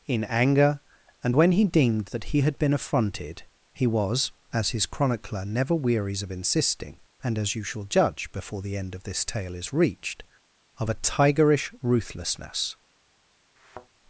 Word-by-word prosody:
In 120 Hz, -6 st, -1 dB
anger, 140 Hz, +6 st, +4 dB, 0.4 s
and 125 Hz, 0 st, +1 dB
when 165 Hz, +6 st, +6 dB
he 210 Hz, +5 st, +5 dB
deemed 125 Hz, -, +3 dB
that 115 Hz, +3 st, -7 dB
he 145 Hz, -1 st, +1 dB
had 145 Hz, 0 st, +1 dB
been 145 Hz, -2 st, +2 dB
affronted, 110 Hz, -7 st, -2 dB, 0.3 s
he 125 Hz, -, 0 dB
was, 115 Hz, +3 st, +1 dB, 0.2 s
as 115 Hz, -3 st, +1 dB
his 110 Hz, -5 st, +1 dB
chronicler 110 Hz, -8 st, -3 dB
never 130 Hz, +10 st, 0 dB
wearies 105 Hz, -8 st, -1 dB
of 95 Hz, -, -10 dB
insisting, 90 Hz, -1 st, 0 dB, 0.2 s
and 115 Hz, -3 st, -2 dB
as 105 Hz, +1 st, -1 dB
you 110 Hz, -, -6 dB
shall 105 Hz, 0 st, -6 dB
judge 100 Hz, -, +1 dB
before 100 Hz, -2 st, -8 dB
the 100 Hz, 0 st, -6 dB
end 95 Hz, -1 st, -7 dB
of 95 Hz, -, -15 dB
this 95 Hz, -3 st, -2 dB
tale 90 Hz, -5 st, -6 dB
is 90 Hz, +1 st, -7 dB
reached, -, -, 0 dB, 0.5 s
of 110 Hz, 0 st, -3 dB
a 110 Hz, -, 0 dB
tigerish 145 Hz, +7 st, +3 dB
ruthlessness. 120 Hz, -5 st, -2 dB
115 Hz, 160 wpm, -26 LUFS, 100-140 Hz, 0.5 s, when